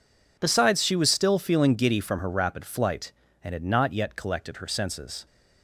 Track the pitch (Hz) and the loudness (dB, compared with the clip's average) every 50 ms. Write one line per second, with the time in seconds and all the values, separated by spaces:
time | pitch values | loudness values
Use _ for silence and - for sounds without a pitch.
0 | _ _ _ _ _ _ _ _ - 165 - 240 240 226 208 - - - 190 180 | _ _ _ _ _ _ _ _ -2 2 2 4 4 4 4 2 0 0 2 2
1 | 160 127 - - - 196 202 180 - - 170 156 147 139 120 107 123 123 117 104 | 4 2 2 4 4 2 2 2 2 2 2 4 4 4 4 4 2 2 2 0
2 | 95 - 101 87 92 92 87 95 92 90 - 87 - - - 131 120 98 78 - | -2 -2 -4 -4 -4 -2 0 0 0 0 -2 -6 -14 -10 -4 -2 0 0 0 -4
3 | - - _ _ _ _ _ _ - 101 90 82 82 90 110 123 139 127 87 107 | -8 -16 _ _ _ _ _ _ -10 -8 -8 -4 -2 0 2 2 2 2 0 -4
4 | 104 - - - - 98 90 82 _ - - - 92 - - - 104 90 - - | -4 -4 -6 -8 -4 -4 -4 -4 _ -10 -12 -12 -8 -6 -4 -4 -4 -4 -6 -10
5 | 69 64 - - - _ _ _ _ _ _ _ | -12 -12 -14 -14 -14 _ _ _ _ _ _ _